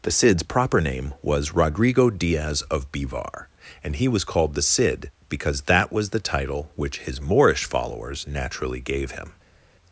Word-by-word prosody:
The - - -2
Cid's 85 -4 +6
proper 125 +6 +2
name 70 -2 -4
was 75 +1 -1
Rodrigo 115 +11 +4
Diaz 80 -7 -1
of 70 +1 -3
Bivar, 70 -2 -8 0.3
and 75 - -6
he 130 - +2
was 105 -8 +1
called 80 -2 0
the 70 - 0
Cid 75 - +3 0.2
because 70 -1 -3
that 90 +5 +4
was 105 -2 -1
the 110 - -1
title 70 -3 -4
which 70 -1 -5
his 65 +2 -8
Moorish 70 - +4
followers - - -5
naturally 65 -3 -6
gave 70 +1 -4
him. - - -13
75 Hz, 165 wpm, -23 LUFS, 70-90 Hz, 0.3 s, Cid's